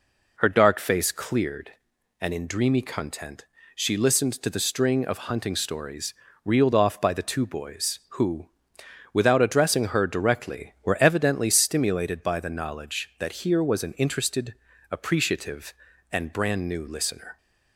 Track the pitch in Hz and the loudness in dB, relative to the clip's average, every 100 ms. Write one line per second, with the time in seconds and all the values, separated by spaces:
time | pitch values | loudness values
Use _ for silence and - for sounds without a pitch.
0 | _ _ _ - 107 113 104 101 - 92 | _ _ _ 0 4 8 6 6 0 0
1 | - - - 123 78 71 - _ _ _ | 0 -4 -4 -2 -2 -6 -14 _ _ _
2 | _ _ 90 87 87 98 127 131 - - | _ _ -4 -4 -4 0 2 2 0 -8
3 | 76 - 73 71 _ _ - - - 104 | -8 -10 -14 -16 _ _ -20 -6 -2 2
4 | 131 - 139 117 110 95 - - 131 131 | 2 2 0 -2 -6 -4 -4 0 2 2
5 | 127 - - 117 107 90 - 78 73 73 | -2 -6 -4 -4 -2 -4 -4 -6 -8 -10
6 | - - - _ - 123 135 117 104 - | -10 -12 -20 _ 0 4 6 6 4 4
7 | 92 90 - - 117 78 71 73 - - | 0 0 -4 -4 -4 -4 -10 -6 -6 -6
8 | _ - 104 80 - _ _ - - - | _ -2 -2 -2 -10 _ _ -20 -20 -20
9 | - 104 117 127 117 139 156 139 107 110 | -2 4 6 6 4 4 2 2 0 0
10 | 95 87 107 120 - 67 71 _ - 98 | 0 0 0 0 -4 -12 -12 _ -2 4
11 | 147 165 147 139 113 - - 156 113 90 | 4 4 0 0 0 2 2 0 0 0
12 | 87 87 90 85 82 82 78 73 73 - | -4 -4 -4 -4 -4 -6 -6 -8 -8 -8
13 | - _ 82 - 180 170 156 104 85 - | -10 _ -8 -6 -2 0 2 0 -2 -2
14 | 135 - - 127 123 - _ _ _ - | -2 0 -4 -4 -6 -14 _ _ _ -10
15 | - 165 - 85 - 71 - - - _ | -2 0 0 -2 -6 -12 -14 -20 -20 _
16 | _ 92 82 101 104 101 87 85 73 76 | _ -6 -4 -2 -2 -2 -4 -6 -8 -6
17 | - - - - _ _ _ | -6 -6 -20 -20 _ _ _